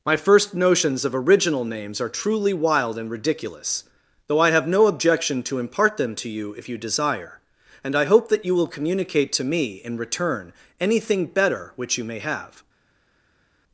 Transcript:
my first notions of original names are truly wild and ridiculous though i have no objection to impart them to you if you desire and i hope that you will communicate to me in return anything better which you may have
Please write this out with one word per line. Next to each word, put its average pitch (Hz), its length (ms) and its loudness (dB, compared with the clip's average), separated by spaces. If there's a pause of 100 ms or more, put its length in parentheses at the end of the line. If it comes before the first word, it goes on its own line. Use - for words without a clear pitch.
my 151 140 2
first 202 380 4
notions 165 500 2
of 127 80 -2
original 139 500 2
names 107 380 -8
are 117 80 -2
truly 202 460 0
wild 147 420 0
and 113 140 -8
ridiculous 110 720 -4 (440)
though 151 120 0
i 165 100 6
have 160 180 2
no 196 200 4
objection 156 560 0
to 131 160 -4
impart 208 380 0
them 117 180 -2
to - 140 -10
you 107 240 -6
if 113 140 -14
you 123 80 -8
desire 110 640 -6 (440)
and 135 120 -4
i 147 100 2
hope 214 240 4
that - 140 0
you 180 120 0
will 175 100 2
communicate 156 680 -2
to - 100 -4
me 127 400 -2
in 120 140 -8
return 113 560 -6 (260)
anything 202 480 0
better 135 480 -2
which 123 240 -6
you 120 40 -6
may 113 140 -8
have 104 460 -10 (1120)